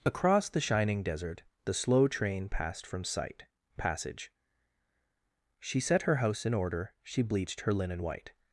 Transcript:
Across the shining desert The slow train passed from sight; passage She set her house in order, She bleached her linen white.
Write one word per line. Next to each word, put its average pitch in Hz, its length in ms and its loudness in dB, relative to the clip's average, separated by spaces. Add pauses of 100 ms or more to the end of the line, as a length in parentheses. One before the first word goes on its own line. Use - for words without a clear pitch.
Across 190 460 4
the - 100 -2
shining 107 440 2
desert 85 400 -4 (220)
The 98 80 0
slow 127 340 6
train 98 420 -2
passed - 380 -2
from 92 160 -6
sight; - 420 -6 (320)
passage - 540 -6 (1300)
She - 200 -2
set 175 240 2
her 160 120 2
house 113 300 -2
in 117 100 0
order, 90 380 -2 (100)
She - 180 -2
bleached 104 400 -2
her 107 120 2
linen 90 300 -2
white. 85 300 -6 (220)